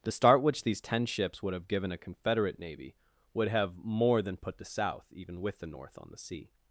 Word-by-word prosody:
The 110 Hz, -, -2 dB
start 125 Hz, +3 st, +8 dB
which 150 Hz, 0 st, +1 dB
these 110 Hz, -3 st, 0 dB
ten 115 Hz, +2 st, -1 dB
ships 115 Hz, -, -3 dB
would 95 Hz, -2 st, -2 dB
have 90 Hz, -1 st, -7 dB
given 100 Hz, -2 st, -2 dB
a 90 Hz, -, -6 dB
Confederate 105 Hz, +2 st, -1 dB
navy 80 Hz, -4 st, -13 dB, 0.4 s
would 110 Hz, -1 st, +1 dB
have 100 Hz, -5 st, 0 dB
more 110 Hz, +4 st, +2 dB
than 95 Hz, -2 st, -6 dB
put -, -, -10 dB
the -, -, -14 dB
South -, -, -4 dB
even 90 Hz, -1 st, -13 dB
with 105 Hz, 0 st, -5 dB
the 85 Hz, -, -10 dB
North 75 Hz, -, -15 dB
on -, -, -17 dB
the -, -, -19 dB
sea. -, -, -12 dB
100 Hz, 235 wpm, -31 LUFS, 90-115 Hz, 0.4 s, start